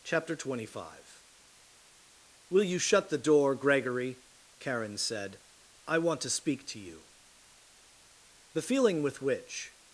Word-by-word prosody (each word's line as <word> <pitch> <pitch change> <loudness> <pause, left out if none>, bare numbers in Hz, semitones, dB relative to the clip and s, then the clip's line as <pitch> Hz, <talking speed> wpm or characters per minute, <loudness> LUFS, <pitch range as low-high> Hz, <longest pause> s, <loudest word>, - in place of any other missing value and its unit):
CHAPTER 160 0 -1
twenty 130 -7 -7
five - - -20 1.3
"Will 190 +3 +5
you 180 -2 -1
shut 195 +2 +4
the 150 - -1
door, 145 -2 +5
Gregory?" 130 -2 +1 0.4
Karen 115 -6 -5
said. 100 -2 -3 0.5
"I 165 +1 +3
want 165 -4 0
to 130 - -3
speak 135 +2 -1
to 110 - -8
you." 85 -5 -16 1.5
The 160 -1 -2
feeling 230 - +3
with 140 -1 -2
which 485 -1 -4
140 Hz, 125 wpm, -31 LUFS, 125-165 Hz, 1.5 s, Will